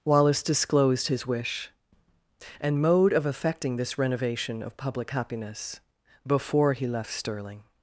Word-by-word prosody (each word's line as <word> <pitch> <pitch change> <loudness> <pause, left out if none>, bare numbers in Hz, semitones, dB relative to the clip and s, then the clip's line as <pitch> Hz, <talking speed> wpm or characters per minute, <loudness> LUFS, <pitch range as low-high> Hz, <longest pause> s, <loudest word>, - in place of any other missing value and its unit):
Wallace 145 -1 +5
disclosed 140 -3 +3
his 130 -2 -2
wish, 120 -1 -3 0.9
and 145 0 0
mode 180 +5 +6
of 150 - +2
effecting 145 -1 -2
this 125 +3 -4
renovation 120 -3 -2
of - - -11
public 130 -3 -6
happiness, 115 -4 -6 0.4
before 140 +1 +3
he 130 0 -4
left 115 -2 -5
Stirling. 105 -1 -7
130 Hz, 130 wpm, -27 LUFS, 120-145 Hz, 0.9 s, mode